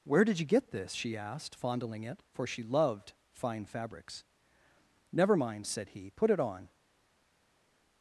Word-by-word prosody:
"Where 210 Hz, -, +7 dB
did 220 Hz, -6 st, +2 dB
you 165 Hz, -, -1 dB
get 240 Hz, -, +4 dB
this?" 95 Hz, -1 st, -6 dB
she 115 Hz, +2 st, -3 dB
asked, 105 Hz, +8 st, -8 dB
fondling 120 Hz, -3 st, -4 dB
it, 120 Hz, -, -10 dB
for 130 Hz, -, -4 dB
she 120 Hz, -, -5 dB
loved 120 Hz, -4 st, +1 dB, 0.2 s
fine 110 Hz, -5 st, -5 dB
fabrics. 115 Hz, +2 st, -9 dB, 0.9 s
"Never 190 Hz, +5 st, +6 dB
mind," 105 Hz, -, -2 dB
said 100 Hz, -, -3 dB
he. 100 Hz, -1 st, -14 dB
"Put 220 Hz, -, +3 dB
it 215 Hz, -, +6 dB
on." 95 Hz, -10 st, -2 dB
120 Hz, 155 wpm, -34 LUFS, 105-160 Hz, 0.9 s, Where